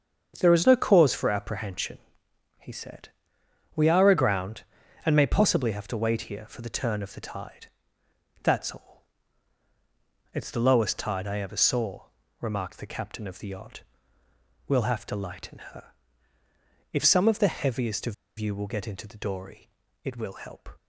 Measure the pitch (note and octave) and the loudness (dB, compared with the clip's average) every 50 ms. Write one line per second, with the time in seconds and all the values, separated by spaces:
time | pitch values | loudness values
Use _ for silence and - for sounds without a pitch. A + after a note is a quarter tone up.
0 | _ _ _ _ _ _ - - - F3 E3+ E3 F3 B3+ C4 B3+ - - G3+ F3+ | _ _ _ _ _ _ -6 2 6 6 6 6 8 6 6 6 6 6 8 8
1 | D#3+ C3+ - - - A2+ G#2 G2+ - - G#2+ G2 A2+ G2+ F2+ - - - - - | 8 6 4 0 0 0 0 -2 -4 -6 -6 -6 -6 -8 -6 -6 -8 -8 -10 -16
2 | _ _ _ _ _ _ _ _ _ _ _ _ - C3 - - - - - - | _ _ _ _ _ _ _ _ _ _ _ _ -14 -12 -12 -12 -12 -14 -14 -16
3 | - - _ _ _ _ _ _ _ _ _ _ _ _ _ D#3 D3+ D#3 E3 F#3 | -18 -20 _ _ _ _ _ _ _ _ _ _ _ _ _ 2 4 4 6 8
4 | G3 G3+ F#3+ C3+ C3+ G#2+ G2+ F#2+ F#2 G2+ A2 - - _ _ _ _ _ _ - | 8 6 6 6 4 2 2 0 -2 -6 -10 -12 -16 _ _ _ _ _ _ -4
5 | - D#3+ D3+ D3+ C#3+ C#3 - - G#3+ - - D#3 C#3 A#2 G2+ G#2 - - B2+ G#2+ | 0 4 4 4 4 4 4 4 4 4 2 0 0 0 -2 -4 -6 -6 -4 -2
6 | A2+ A2+ A#2 A2+ - - G2+ G#2 G#2+ - - - A#2 A#2 - - - A#2+ G#2+ G#2 | 0 0 0 -2 -4 -8 -10 -10 -10 -14 -14 -12 -10 -8 -6 -4 -2 -2 -2 -2
7 | G2+ - - A2+ - - - G2 G2+ - - - - - _ _ _ _ _ _ | -6 -8 -10 -14 -14 -10 -10 -10 -10 -12 -14 -20 -20 -20 _ _ _ _ _ _
8 | _ _ _ _ _ _ _ _ - - C3+ - - - - - _ - - _ | _ _ _ _ _ _ _ _ 0 0 0 0 -2 -10 -12 -12 _ -20 -20 _
9 | _ _ _ _ _ _ _ _ _ _ _ _ _ _ _ _ _ _ _ _ | _ _ _ _ _ _ _ _ _ _ _ _ _ _ _ _ _ _ _ _
10 | _ _ _ _ _ _ _ D3 - - - A#2 A#2 C3 C3 A#2+ G#2 - - - | _ _ _ _ _ _ _ -8 -8 -4 -2 2 4 4 4 4 2 0 -4 -6
11 | - G#2+ G2+ F#2 F#2+ G#2 G2+ G#2 G2+ F#2 G#2+ - - - - B2 A#2 G2+ F#2 - | -4 -4 -4 -4 -4 -4 -4 -4 -6 -6 -2 -2 0 0 0 -2 -2 -4 -6 -12
12 | - _ _ _ _ _ _ _ - A2 G#2 G2+ F#2 F2+ - - - G2+ - - | -18 _ _ _ _ _ _ _ -6 -4 -2 -4 -4 -6 -10 -14 -14 -10 -8 -8
13 | G#2 - - - G#2+ G2 F2+ - - G2 F#2+ F#2+ G#2+ A#2 - - - _ _ _ | -8 -8 -8 -10 -10 -10 -10 -8 -8 -8 -8 -10 -12 -14 -16 -18 -20 _ _ _
14 | _ _ _ _ _ _ _ _ _ _ _ _ _ - C#3 B2+ G#2+ A#2 A#2+ A2+ | _ _ _ _ _ _ _ _ _ _ _ _ _ 0 0 2 2 0 -2 -4
15 | - - A#2 G2+ G2 F2+ F#2 - - - - E2+ - - - - - - _ _ | -4 -8 -6 -6 -6 -8 -8 -12 -14 -16 -16 -18 -18 -16 -16 -16 -18 -18 _ _
16 | _ _ _ _ _ _ _ _ _ _ _ _ _ _ _ _ _ _ - D3 | _ _ _ _ _ _ _ _ _ _ _ _ _ _ _ _ _ _ -4 0
17 | - - - F3+ F#3+ A3 G#3+ - G#3+ F3 - - - C#3 A#2 - A#2+ A2+ G#2+ - | 2 4 4 6 4 4 4 4 2 0 0 0 -2 -2 0 0 -2 -2 -4 -4
18 | - A#2+ G2+ _ _ _ _ - G#2+ G#2 G2+ G2 G#2 G2+ A#2+ G#2+ G2 A2 G2 - | -4 -6 -6 _ _ _ _ -4 -4 -2 -2 -2 -4 -4 -4 -6 -6 -6 -8 -10
19 | - G#2 - G#2 - G#2 F#2+ F#2 F#2+ - - - _ _ _ _ _ _ _ _ | -12 -14 -12 -6 -4 -4 -4 -4 -8 -12 -16 -20 _ _ _ _ _ _ _ _
20 | _ C3+ A2+ A#2+ A2+ G2 F#2+ - - - - - _ - - _ _ | _ -8 -6 -6 -8 -8 -8 -12 -14 -14 -14 -14 _ -16 -16 _ _